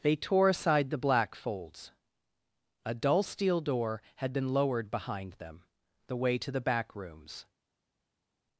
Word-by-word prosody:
They 150 0 +4
tore 190 +5 +4
aside 150 -6 +3
the 150 - -2
black 125 -5 +2
folds. 90 -6 -8 0.9
A 115 - -4
dull 140 +10 +3
steel 185 -3 0
door 120 -7 -2
had 130 -1 -4
been 135 -1 -1
lowered 130 -5 +1
behind 100 -4 -6
them, 85 -1 -15 0.4
the 125 - -5
way 125 0 +1
to 140 - -5
the 135 0 -2
back 115 -3 -1
rooms. 80 -6 -12
125 Hz, 145 wpm, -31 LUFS, 105-145 Hz, 0.9 s, They